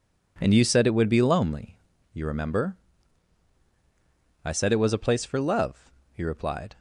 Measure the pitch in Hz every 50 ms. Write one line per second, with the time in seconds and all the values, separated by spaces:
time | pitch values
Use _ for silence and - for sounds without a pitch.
0 | _ _ _ _ _ _ _ - - 98 104 113 120 - - 123 113 117 110 113
1 | 113 104 117 117 120 131 165 185 110 80 76 73 - - - _ _ _ _ _
2 | _ _ _ - 78 78 73 76 78 78 78 104 143 190 185 _ _ _ _ _
3 | _ _ _ _ _ _ _ _ _ _ _ _ _ _ _ _ _ _ _ _
4 | _ _ _ _ _ _ _ _ _ 82 80 - - 104 113 110 110 107 117 110
5 | - - 120 120 - - - 135 135 156 202 233 85 67 - _ _ _ _ _
6 | _ _ _ - 85 80 76 - - 78 73 - - - - _